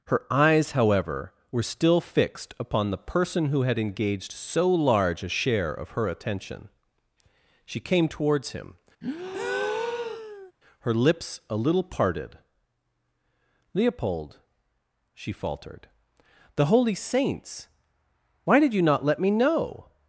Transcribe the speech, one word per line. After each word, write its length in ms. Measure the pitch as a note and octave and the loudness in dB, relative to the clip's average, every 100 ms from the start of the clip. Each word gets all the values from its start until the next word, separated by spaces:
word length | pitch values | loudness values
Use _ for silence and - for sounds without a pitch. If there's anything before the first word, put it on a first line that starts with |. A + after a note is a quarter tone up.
| - | -2
Her 180 | C3 - | -4 0
eyes, 420 | C3 D#3 D#3 D3 | 2 4 4 2
however, 640 | C3+ A2 G2 E2+ C2+ - _ _ | 2 4 4 0 -6 -8 _ _
were 120 | B2 | -4
still 380 | A2 - E3 E3+ | -4 2 4 4
fixed 540 | - - A2 - - - | 2 0 0 -4 -18 -12
upon 320 | A#2+ A2+ G#2 | -4 0 0
the 60 | F#2+ | -4
person 500 | - F3 F3+ F3+ D3+ | -4 -2 -2 0 0
who 160 | C#3+ | 0
had 160 | B2+ A2+ | 0 0
engaged 540 | G#2+ G2 G#2 G2+ - | -2 -2 -2 -2 -6
so 360 | - - D#3+ F3+ | -14 -6 0 2
large 540 | F3 C#3+ G#2+ F#2 E2+ | 2 4 4 2 0
a 60 | F#2 | -4
share 440 | - C3+ A2 D#2+ | -2 0 0 0
of 180 | C2 D2+ | -4 -8
her 160 | - G#2+ | -4 -4
attention. 640 | E2 - F#2+ - - - _ _ _ _ _ _ _ _ _ | -4 -6 -6 -8 -14 -16 _ _ _ _ _ _ _ _ _
She 160 | - A#2+ | -10 -10
came 280 | - F3+ D#3+ | 0 2 2
towards 420 | - D3+ D3 - | 0 0 0 -2
him, 240 | C3+ F2+ F2+ _ _ A#3 D#4+ F#4 F#4+ A#4+ G4+ G#4 A4 A#4 A#4+ A#4 A4 A4 G4+ F#4+ _ _ _ | -12 -12 -20 _ _ -10 -8 -10 -6 -4 -2 -2 -4 -4 -6 -8 -10 -14 -16 -20 _ _ _
her 140 | B2 | -4
lips 460 | A2+ C3 E3+ - - _ | 2 2 0 -8 -16 _
a 80 | G#2+ | -2
little 260 | B2 F3+ | 0 0
parted. 560 | F3+ - G2+ D#2 B1 - _ _ _ _ _ _ _ _ _ _ _ _ _ | -2 -2 -2 -2 -10 -16 _ _ _ _ _ _ _ _ _ _ _ _ _
"Leopold!" 680 | F3 A#3+ A#3+ A2 E2+ D2 - _ _ _ _ _ _ _ | 0 0 0 -4 -4 -8 -16 _ _ _ _ _ _ _
she 180 | - - | -12 -10
faltered. 560 | G2+ F2+ D2 - - - _ _ _ _ _ _ - | -6 -6 -6 -10 -18 -20 _ _ _ _ _ _ 0
"The 100 | D3 | 4
Holy 280 | A3+ A#3 | 4 4
Saints, 760 | G3 - B3 B3+ G#2+ - - - _ _ _ _ _ _ _ | -2 -2 0 0 -4 -10 -18 -20 _ _ _ _ _ _ _
why 160 | - B3 | 2 4
did 140 | D4+ | 4
you 80 | G#3 | 4
not 220 | E3 C#3+ | 4 4
let 160 | C#3+ D3+ | 2 2
me 100 | F#3+ | 2
know!" 560 | G#3+ C4+ E4 D2 - - _ | 4 2 2 -2 -8 -18 _